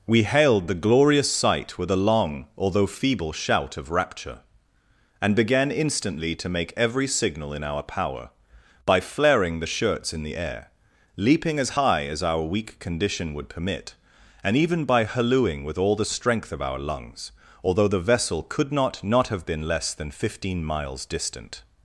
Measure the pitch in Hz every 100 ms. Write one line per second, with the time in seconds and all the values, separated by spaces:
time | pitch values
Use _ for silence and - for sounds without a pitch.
0 | - 113 104 143 151 104 87 90 104 127
1 | 147 147 - - 113 78 - - 90 95
2 | 101 113 87 71 64 - 98 98 98 -
3 | 135 113 80 - - 104 69 - 69 87
4 | - - - 58 _ _ _ _ _ _
5 | _ _ 101 104 110 131 139 - 156 -
6 | 101 73 82 80 90 87 85 - 120 127
7 | 135 - 107 78 73 73 73 73 - -
8 | 82 64 62 _ _ - _ _ - 92
9 | - - 147 127 87 82 80 - 113 85
10 | - 80 76 78 82 58 - _ _ _
11 | _ - 98 220 170 151 127 - 135 85
12 | 71 80 87 80 80 104 110 - - 82
13 | 101 - 82 73 69 - 90 76 - -
14 | _ _ - _ 98 123 165 170 139 123
15 | 107 127 120 131 107 73 71 82 98 104
16 | 104 - 131 113 - 71 67 67 71 71
17 | 60 - - - - - 92 90 104 95
18 | 87 120 - 82 - - 139 143 131 -
19 | 98 123 127 104 82 80 78 82 - -
20 | 76 - 110 - 95 90 78 76 69 67
21 | - 90 - - 55 - _ _